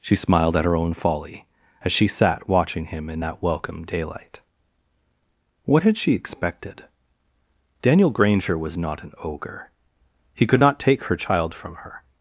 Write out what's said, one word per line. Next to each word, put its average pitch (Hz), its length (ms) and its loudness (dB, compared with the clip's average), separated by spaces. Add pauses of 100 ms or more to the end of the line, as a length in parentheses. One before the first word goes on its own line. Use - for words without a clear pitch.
She - 140 2
smiled 82 420 2
at 80 80 0
her 87 100 2
own 82 180 0
folly, 80 520 -4 (400)
as - 60 0
she - 160 2
sat 90 420 0
watching 85 380 0
him 78 240 -10
in 80 100 -8
that 80 240 -8
welcome 82 420 -4
daylight. - 560 -8 (1200)
What 156 200 2
had 214 140 2
she - 160 0
expected? - 720 -8 (960)
Daniel 165 280 6
Granger 104 480 2
was 80 200 -6
not 78 260 -4
an 76 80 -16 (100)
ogre. - 480 -10 (640)
He 120 120 2
could 123 140 4
not 143 200 4
take 135 260 2
her - 120 -2
child 82 380 -2
from 80 220 -14
her. - 260 -18 (180)